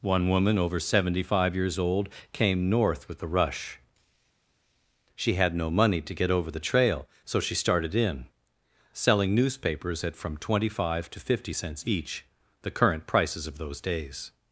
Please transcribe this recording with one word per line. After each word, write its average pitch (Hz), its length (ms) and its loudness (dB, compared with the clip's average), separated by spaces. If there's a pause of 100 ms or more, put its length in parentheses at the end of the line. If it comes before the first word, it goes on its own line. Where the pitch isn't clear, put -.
One 92 260 2
woman 95 300 4
over 87 220 0
seventy 92 420 2
five 92 320 2
years 92 240 -2
old 92 320 0 (240)
came 95 380 0
north 101 360 0
with 80 120 -12
the 82 100 -8
rush. 82 520 0 (1300)
She 107 200 0
had 90 200 2
no 82 160 -2
money 95 300 4
to 85 140 -10
get 90 160 0
over 85 200 2
the 80 200 -6
trail, 123 360 2 (180)
so - 160 0
she - 160 -6
started 85 400 0
in 82 300 -2 (680)
selling 101 420 2
newspapers 87 680 0
at 82 100 -4
from 78 220 -6
twenty 110 320 0
five 85 420 -2
to - 100 -14
fifty 113 320 -2
cents 78 360 -8
each, - 400 -4 (340)
the 95 100 -6
current 82 360 2
prices 82 400 0
of 73 100 -10
those 73 240 -8
days. 80 520 -6 (200)